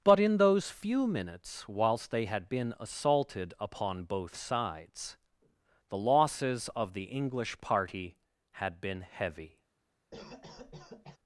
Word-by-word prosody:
But 200 -1 +10
in 210 0 +5
those 200 -1 +6
few 255 +5 0
minutes 90 - -5
whilst 110 +2 +1
they 115 -1 0
had 100 -3 -4
been 125 -2 -2
assaulted 115 - 0
upon 95 -3 -5
both 90 -1 -5
sides, 115 -11 -4 0.7
the 100 - -4
losses 130 +1 +3
of 110 -5 -2
the 95 -1 -6
English 125 +1 -4
party 90 -3 -1 0.4
had 85 +2 -5
been 95 -2 -5
heavy. 80 -3 -7
115 Hz, 115 wpm, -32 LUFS, 95-140 Hz, 0.7 s, But